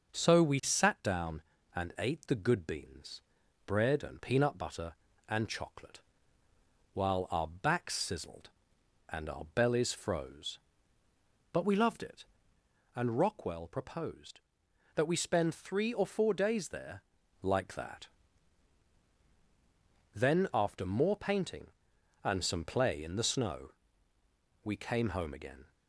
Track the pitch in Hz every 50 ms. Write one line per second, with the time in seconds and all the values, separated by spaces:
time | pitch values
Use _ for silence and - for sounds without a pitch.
0 | _ _ - - - - 170 170 170 147 143 135 - - - - - 202 - _
1 | - 107 92 87 85 82 80 - - _ _ _ _ _ - 90 87 87 - -
2 | 98 123 143 - - - 143 104 90 117 123 101 80 - 85 71 - - 67 69
3 | - - - - _ _ _ _ _ _ _ _ _ - 98 104 110 127 147 147
4 | - - - - - - 123 135 143 147 - 92 82 78 - - 85 82 - _
5 | _ _ _ _ _ - 110 107 110 - - - - - _ - - - - -
6 | _ _ _ _ _ _ _ _ _ _ _ _ _ _ _ _ _ _ _ 101
7 | 95 95 95 92 92 - - 82 80 78 82 95 - 143 170 170 _ - - -
8 | - - 92 80 - - - - - - _ _ _ _ _ _ _ _ _ _
9 | _ - - 80 78 76 69 67 78 80 _ 117 120 120 120 120 123 - - -
10 | - - 92 76 65 65 69 73 78 - - - _ _ _ _ _ _ _ _
11 | _ _ _ _ _ _ _ _ _ _ - 165 180 208 202 196 233 233 - -
12 | - - - - - _ _ _ _ _ _ _ _ _ _ _ _ _ _ 123
13 | 120 120 113 127 170 214 - - - 95 85 82 85 - - 135 135 - - 170
14 | 160 110 - - - - - - _ _ _ _ _ _ _ _ _ _ _ -
15 | 156 151 175 156 - - - 170 165 165 151 - - - 185 202 214 233 240 190
16 | 190 - - - 214 220 196 160 190 214 233 220 156 - - 67 65 69 107 104
17 | _ _ _ _ _ _ _ _ - 92 95 95 90 - - 69 64 - - -
18 | - - _ _ _ _ _ _ _ _ _ _ _ _ _ _ _ _ _ _
19 | _ _ _ _ _ _ _ _ _ _ _ _ _ _ _ _ _ _ _ _
20 | _ _ _ 104 120 135 156 180 190 - - 113 104 98 - - 98 90 98 113
21 | 151 190 208 - - - 202 202 175 - - 73 - - _ _ _ _ _ _
22 | _ _ _ _ - - 98 92 82 - - 85 78 - - 123 131 113 78 73
23 | 78 80 87 107 117 - - 139 120 98 71 65 67 - _ _ _ _ _ _
24 | _ _ _ _ _ _ _ _ _ _ _ _ _ 107 104 - - - 120 117
25 | 117 107 92 92 85 76 69 65 - 69 65 65 67 _ _ _ _